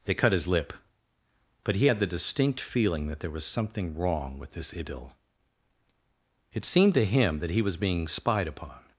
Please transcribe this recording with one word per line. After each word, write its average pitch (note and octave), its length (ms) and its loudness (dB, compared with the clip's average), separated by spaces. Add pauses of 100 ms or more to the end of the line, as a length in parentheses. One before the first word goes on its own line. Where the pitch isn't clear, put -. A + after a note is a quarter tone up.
They G2 80 0
cut A2+ 180 4
his F2 160 0
lip. E2+ 260 0 (880)
But G2+ 120 -2
he G#2+ 100 2
had A2+ 140 2
the G#2 60 2
distinct C3 540 0
feeling E2+ 480 0
that D2+ 120 -6
there E2+ 100 -4
was D#2 140 -6
something G2+ 520 -4
wrong D#2 420 -2
with C#2 140 -14
this - 220 -8
idyll. C#2+ 400 -10 (1400)
It - 140 -4
seemed F#3+ 280 6
to A#2 120 4
him F#2 340 2
that D#2+ 100 -4
he G#2 120 2
was G2 140 0
being E2+ 320 0
spied G#2 400 0
upon. D2 320 -12 (180)